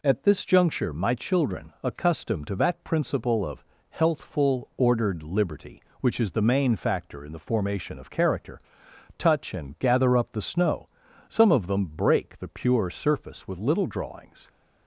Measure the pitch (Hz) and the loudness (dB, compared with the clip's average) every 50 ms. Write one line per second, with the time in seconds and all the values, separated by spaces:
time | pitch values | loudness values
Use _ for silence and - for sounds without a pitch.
0 | - 143 127 - _ 202 202 - - - 185 185 180 160 - - 113 85 73 78 | 4 2 0 4 _ 2 2 2 2 4 4 6 6 4 0 -2 -4 -4 -2 -2
1 | 90 110 127 - - - 190 180 156 107 92 - - 80 _ _ - 131 - - | 0 0 0 -2 -2 0 0 2 2 0 -2 -6 -8 -14 _ _ -6 -6 -4 0
2 | - 175 165 - - - 107 80 - - 98 95 131 170 - _ _ - 165 156 | 0 0 0 0 -2 -4 -4 -4 -2 -6 0 0 0 0 0 _ _ -2 -2 -2
3 | 147 - - 135 - 123 117 110 92 76 69 - _ _ _ _ _ _ - - | 0 -2 -4 -2 0 0 0 0 0 -4 -6 -10 _ _ _ _ _ _ -2 0
4 | 160 170 160 - - - - 156 143 139 131 123 123 _ _ - 127 120 123 113 | 0 0 0 -2 -10 -6 -2 0 2 2 0 -2 -4 _ _ 0 2 2 2 2
5 | 113 101 92 80 76 78 90 107 104 85 - - - - - - _ _ _ _ | 0 -2 -2 -4 -6 -2 0 0 0 0 -2 -12 -12 -18 -18 -20 _ _ _ _
6 | - 127 - - 117 95 - 113 104 117 127 139 139 127 113 - - 120 101 87 | -2 -2 0 2 -2 0 0 2 2 2 2 2 2 2 0 0 0 -2 -2 -2
7 | - _ - 71 71 73 80 80 - - 117 107 98 101 101 95 - - 78 67 | -4 _ -14 -14 -12 -12 -12 -12 -4 -2 -2 0 0 0 -2 -4 -6 -8 -10 -12
8 | 67 - - - 170 160 135 135 _ - - - _ _ _ _ - - - - | -12 -8 -2 0 0 0 0 -2 _ -12 -18 -18 _ _ _ _ -20 -20 -20 -20
9 | - _ - - - 170 156 147 - - - 87 73 67 - _ - 123 123 127 | -20 _ -16 0 2 2 2 2 -2 -8 -8 -8 -8 -8 -8 _ 0 2 2 4
10 | 131 123 123 123 117 _ - 110 - - - 175 180 160 98 - - _ _ _ | 4 4 4 2 0 _ -4 -6 -6 -2 0 0 0 0 0 -4 -8 _ _ _
11 | _ _ _ - - _ - - 226 208 165 120 87 87 98 101 98 80 76 82 | _ _ _ -20 -20 _ 2 4 6 6 6 2 2 0 0 0 0 -2 -4 -2
12 | 95 123 160 - - _ - - - 87 _ - - 123 123 117 98 87 - - | 2 2 2 2 0 _ -14 -12 -12 -12 _ -4 0 0 2 2 0 -2 -6 -4
13 | - 151 151 - _ - - - - - 95 85 104 123 165 208 185 117 - 101 | 0 0 0 0 _ -14 -18 -14 -10 -10 -8 -4 -2 -2 0 0 -2 -2 -2 -6
14 | 78 64 - 87 - - _ - - _ _ _ _ _ _ _ _ | -6 -6 -8 -16 -18 -20 _ -20 -20 _ _ _ _ _ _ _ _